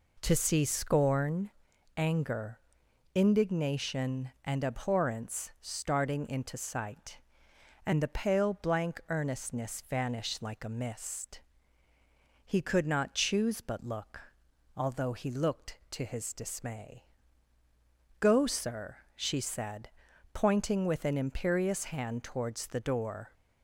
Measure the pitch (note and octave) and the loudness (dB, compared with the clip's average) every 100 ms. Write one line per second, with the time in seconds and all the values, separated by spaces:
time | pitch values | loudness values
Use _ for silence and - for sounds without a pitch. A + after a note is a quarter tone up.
0 | _ - - D#3+ - D#3+ C#3+ - - D3+ | _ -6 2 2 4 2 2 -2 2 4
1 | C#3 C#3 C#3+ E3+ G3+ _ _ _ _ - | 6 4 2 -2 -4 _ _ _ _ -2
2 | D#3+ E3 D3 A#2 A2+ A#2 _ _ _ _ | 2 2 0 -2 -4 -12 _ _ _ _
3 | _ F#3 G3 G#3 G3+ F3 D3 C#3 - C3+ | _ 4 6 6 4 2 2 0 -2 -2
4 | C3 C3 C3 _ - C#3 C3+ B2 - F#3+ | -2 -2 -6 _ -4 0 0 -2 0 2
5 | D3 A2+ A#2 - - - - - - C#3+ | 2 0 -6 -8 -10 -14 -10 -8 0 2
6 | C#3 C#3+ D3 C3 B2+ D#3+ - C3 G#2+ C3 | 2 -2 -2 -4 -4 -8 -6 -4 -6 -10
7 | - - _ _ - - - - - D#3 | -18 -20 _ _ -20 -20 -20 -8 0 2
8 | D3 - G#3 G3 G3+ G3 E3 E3 E3+ - | 2 0 2 4 4 2 0 2 0 -4
9 | - D#3+ C#3+ B2 - A#2+ A2+ - - C3+ | -4 -2 0 -2 -4 -6 -6 -10 -4 -2
10 | B2+ A#2+ - - A2 G#2+ A2 A2+ B2 A2 | 0 -2 -4 -6 -6 -6 -6 -4 -4 -6
11 | - - - - _ _ _ _ _ _ | -8 -8 -10 -16 _ _ _ _ _ _
12 | _ _ _ _ - G3 - F#3 D3+ D3 | _ _ _ _ 0 0 4 2 4 0
13 | C#3 - - G3+ A3 A3 - A2+ A#2+ A2 | 0 0 0 2 0 -2 -6 -6 -4 -6
14 | - - - _ _ _ _ - C3+ B2+ | -8 -18 -20 _ _ _ _ -4 -4 0
15 | C3 A#2 C#3 B2+ D#3+ - - - _ - | -2 -2 -4 0 0 0 -12 -18 _ -8
16 | A2+ A#2 - - A2+ - B2 A2 G2+ - | -6 -4 -6 -8 -8 -8 -8 -8 -14 -20
17 | _ _ _ _ _ _ _ _ _ _ | _ _ _ _ _ _ _ _ _ _
18 | _ - G#3 A#3 C#4+ - - A#2 G#2 - | _ 4 6 6 4 0 -4 -6 -10 -12
19 | _ - - C#3+ - - G#2+ G#2+ A2+ - | _ -6 -2 -2 -2 -4 -6 -8 -14 -20
20 | - - - - G#3 G3+ - G3+ F#3 D#3 | -20 -20 -14 2 4 4 2 0 2 2
21 | D3 C#3+ C3+ - F3+ F3 F#3 G3 - D#3+ | 2 0 0 0 2 2 2 0 -4 -4
22 | A#2 A#2+ - C3 A#2 A2+ - B2+ C#3 B2+ | -4 -4 -4 -4 -4 -4 -4 -4 0 0
23 | A2 G#2 G#2 _ _ _ | -2 -6 -12 _ _ _